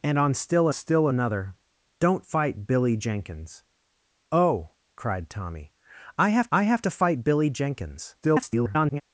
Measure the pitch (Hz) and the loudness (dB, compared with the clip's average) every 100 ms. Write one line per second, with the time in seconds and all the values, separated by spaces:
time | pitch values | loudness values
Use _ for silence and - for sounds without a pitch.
0 | 147 147 143 127 - 170 165 135 - 160 | 0 2 2 0 0 2 4 0 0 2
1 | 151 127 120 104 98 - _ _ _ _ | 4 2 0 -2 -6 -12 _ _ _ _
2 | 175 185 - 156 151 101 104 127 123 110 | 0 0 -2 -2 -2 -4 -2 2 2 0
3 | 113 104 92 80 80 - _ _ _ _ | -2 -6 -6 -12 -14 -18 _ _ _ _
4 | _ _ _ 165 175 107 80 _ _ - | _ _ _ 2 2 0 -6 _ _ -8
5 | 117 92 82 104 87 82 76 _ _ - | -4 -4 -6 -10 -10 -10 -14 _ _ -20
6 | - - 196 226 233 180 208 233 190 - | -12 -2 2 2 2 0 2 0 -2 0
7 | 180 143 131 147 151 127 143 139 80 71 | 0 2 0 2 0 0 -4 -4 -10 -10
8 | - _ 156 156 - 117 120 151 151 143 | -18 _ 2 2 2 -2 0 2 0 -2
9 | _ | _